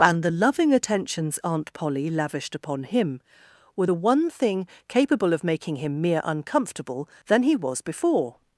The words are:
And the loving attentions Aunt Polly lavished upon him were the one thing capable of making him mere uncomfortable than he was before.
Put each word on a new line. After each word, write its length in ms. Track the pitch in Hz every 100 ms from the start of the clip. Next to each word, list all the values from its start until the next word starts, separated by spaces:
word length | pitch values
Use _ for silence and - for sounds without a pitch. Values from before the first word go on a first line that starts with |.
And 220 | 175 170
the 80 | 170
loving 420 | 165 233 277 320
attentions 640 | 254 - 208 180 - 156 -
Aunt 280 | 175 160 151
Polly 360 | - 156 139 156
lavished 460 | 160 151 147 -
upon 300 | 151 - 139
him 360 | 131 247 180 127 _ _ - _ _
were 100 | -
the 100 | 180
one 380 | 170 202 277 330
thing 340 | - 233 190 185 - -
capable 460 | 247 277 269 180
of 100 | 165
making 340 | 170 160 - 143
him 240 | 151 143
mere 200 | 170 160
uncomfortable 840 | - 156 - 302 214 - 131 127 151 - -
than 160 | 220
he 140 | 254 285
was 240 | 135 127
before. 560 | - - 339 262 123 - _